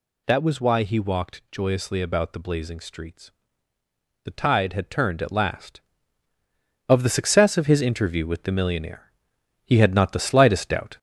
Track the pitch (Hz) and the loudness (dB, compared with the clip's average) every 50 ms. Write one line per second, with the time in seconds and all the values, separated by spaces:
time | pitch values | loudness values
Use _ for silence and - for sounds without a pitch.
0 | _ _ _ _ _ - 120 139 156 165 - - 120 123 117 113 110 92 113 110 | _ _ _ _ _ -2 -2 0 0 -2 -4 0 0 0 0 0 0 -2 -2 -4
1 | 101 101 95 90 90 - - - _ _ - - 98 95 95 95 - - 95 92 | -2 -2 -4 -4 -4 -6 -12 -20 _ _ -8 -6 -4 -4 -4 -4 -6 -6 -4 -4
2 | 92 87 90 85 82 - - 85 82 90 87 82 80 80 85 82 - - - - | -4 -2 -2 -4 -4 -4 -8 -14 -8 -6 -6 -6 -6 -8 -12 -14 -16 -16 -14 -14
3 | 82 82 _ _ - - _ _ _ _ _ _ _ _ _ _ _ _ _ _ | -14 -14 _ _ -20 -20 _ _ _ _ _ _ _ _ _ _ _ _ _ _
4 | _ _ _ _ _ - - - - 143 135 104 95 92 - 101 92 _ - - | _ _ _ _ _ -16 -12 -4 -2 0 0 0 0 -2 -4 -6 -8 _ -4 -4
5 | 135 101 85 80 - - 95 104 104 87 - - - - _ - _ _ _ _ | -2 -2 -2 -4 -6 -4 -2 -2 -2 -2 -4 -8 -18 -20 _ -20 _ _ _ _
6 | _ _ _ _ _ _ _ _ _ _ _ _ _ _ _ _ _ - 131 127 | _ _ _ _ _ _ _ _ _ _ _ _ _ _ _ _ _ 2 2 4
7 | 123 120 - - - - - 202 208 202 - 180 151 143 151 143 120 127 117 - | 4 0 -2 -2 -2 2 4 4 4 4 2 -2 2 2 2 2 2 -2 -2 0
8 | 110 90 82 82 80 80 85 - _ 95 95 95 92 90 87 82 78 - - - | -2 -2 -2 -4 -2 -4 -6 -4 _ -4 -2 -2 -2 -2 -2 -4 -6 -10 -12 -16
9 | _ _ _ _ _ _ _ _ _ _ _ _ _ _ 127 113 110 98 92 101 | _ _ _ _ _ _ _ _ _ _ _ _ _ _ 4 6 6 6 6 4
10 | 95 - - 95 - - - 131 135 120 98 - - _ - - - - - _ | 2 2 0 -6 -4 2 6 6 6 6 4 0 -2 _ -6 -6 -6 -12 -20 _